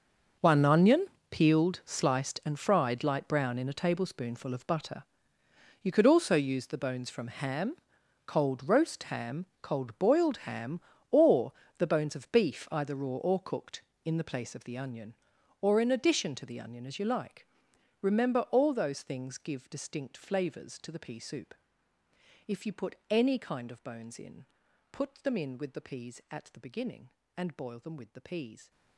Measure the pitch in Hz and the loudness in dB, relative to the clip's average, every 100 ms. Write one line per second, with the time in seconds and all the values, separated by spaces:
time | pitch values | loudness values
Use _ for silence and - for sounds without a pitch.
0 | _ _ _ _ 170 147 143 160 190 302 | _ _ _ _ 6 8 8 8 8 6
1 | 392 _ _ - 156 160 170 180 - - | 2 _ _ 4 6 6 4 -2 -10 -2
2 | 156 131 139 - 156 147 - 190 127 120 | 0 0 -4 -8 -6 -4 2 4 2 0
3 | 147 139 - 151 127 120 131 139 175 175 | 0 -2 0 0 0 -2 -6 -2 -2 0
4 | 185 - 120 120 131 123 - 160 - - | -4 -6 -8 -6 -8 -8 -4 -4 -4 -14
5 | - _ _ _ _ _ - _ 190 190 | -16 _ _ _ _ _ -20 _ 0 6
6 | 220 339 - 160 135 131 - 139 135 127 | 8 8 6 2 2 -2 -4 -6 -4 -4
7 | 127 - 117 - 139 135 208 349 _ _ | -8 -8 -10 -6 -4 -2 -4 -6 _ _
8 | _ _ - 165 143 131 135 240 330 - | _ _ -2 0 0 -2 2 2 2 -4
9 | - 123 120 143 185 _ - 143 123 - | -8 -6 -6 -8 -10 _ -6 -4 -4 0
10 | 196 311 330 240 - 113 117 170 _ _ | 4 4 2 -2 -8 -8 -8 -10 _ _
11 | _ 277 320 151 117 _ _ _ 165 156 | _ 6 8 6 2 _ _ _ 0 2
12 | 151 135 - 233 175 - - 156 143 139 | 0 -8 2 2 2 -4 -6 -6 -4 -4
13 | 139 127 180 185 - - - - _ _ | -4 -2 0 -2 -2 -8 -8 -20 _ _
14 | - 165 160 127 117 - - 120 135 113 | -4 -4 -4 -8 -8 -12 -12 -10 -10 -10
15 | 107 - _ _ _ _ 202 208 240 254 | -14 -20 _ _ _ _ 2 2 2 2
16 | 339 294 170 127 120 120 - 120 127 139 | 2 2 -2 -8 -10 -12 -12 -12 -12 -6
17 | 208 240 - - _ _ _ _ _ _ | -4 -4 -6 -18 _ _ _ _ _ _
18 | 196 208 247 247 - 240 294 240 151 139 | 0 2 2 0 2 2 2 0 -4 -6
19 | - 131 131 127 - 135 _ 143 - 156 | -8 -10 -8 -10 -8 -10 _ -14 -8 -10
20 | 131 - - 196 180 - - - - 160 | -10 -16 -4 -2 -2 -6 -16 -16 -14 -14
21 | - 117 - 139 82 - _ _ _ _ | -12 -12 -10 -12 -12 -20 _ _ _ _
22 | _ _ _ _ - 196 220 - 185 - | _ _ _ _ -8 -6 -6 -6 -8 -8
23 | _ 220 254 262 - 143 120 123 135 117 | _ 2 2 0 -4 -8 -8 -12 -12 -12
24 | 113 - 95 - - _ _ _ _ - | -14 -16 -18 -20 -20 _ _ _ _ -8
25 | 285 _ 277 226 139 127 143 151 - 131 | -8 _ -4 -2 -4 -6 -8 -10 -10 -12
26 | 120 120 _ 151 - - 135 220 247 - | -12 -16 _ -14 -14 -18 -12 -8 -8 -10
27 | 123 _ _ - 180 - 127 120 160 160 | -20 _ _ -8 -8 -6 -10 -10 -12 -12
28 | 110 131 - 175 120 104 - _ _ | -14 -18 -10 -10 -10 -14 -20 _ _